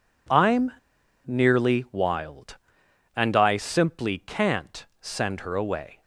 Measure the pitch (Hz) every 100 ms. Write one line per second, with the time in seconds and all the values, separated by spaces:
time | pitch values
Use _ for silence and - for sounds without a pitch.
0 | _ _ - 135 196 247 254 - _ _
1 | _ _ - 123 127 123 123 120 123 98
2 | 90 85 78 69 - - _ _ _ _
3 | _ - 113 107 104 104 - - 165 -
4 | 113 95 - - 208 107 - - - _
5 | - - 107 95 90 92 107 85 71 -